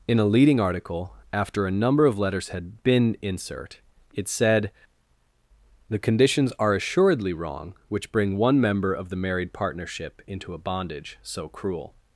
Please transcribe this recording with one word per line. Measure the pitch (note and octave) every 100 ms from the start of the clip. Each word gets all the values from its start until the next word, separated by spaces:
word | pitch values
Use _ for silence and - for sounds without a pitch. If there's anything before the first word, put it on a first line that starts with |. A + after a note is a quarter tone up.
| -
In | A#2
a |
leading | G#2 A2+ C#3+ C3
article, | G2 F2+ - E2+ F#2 - -
after | G2+ G2+ G#2
a | F#2+
number | G2 A#2+ C#3+
of | D3 G2+
letters | G2 F#2+ -
had | F2+ F2 G#2
been | B2+ B2+ A#2 -
insert, | G2+ F#2 - C2+ - - _ _ _
it | - F#2+
said: | - A2+ A2 G#2 _ _ _ _ _ _ _ _ _ _ _ _
"The | G#2+
conditions | - A2 C3+ - C3 -
are | G#2+
assuredly | G2 - - G3 C#3+ F#2+
wrong | E2 E2 C#2+ E2 - _
which | G#2 -
bring | A2+ G2+ G2
one | A#2+ C#3+
member | A2+ G2+ F#2+
of | F2 F2+
the |
married | F#2 F#2+ F#2 F2
partnership | - F#2+ D#2 F2 - D#2 - -
into | F#2+ -
a | E2
bondage | F#2+ F#2 F2+ D2 D2+ -
so | - - D#2
cruel. | - G2 E2+ C2 _ _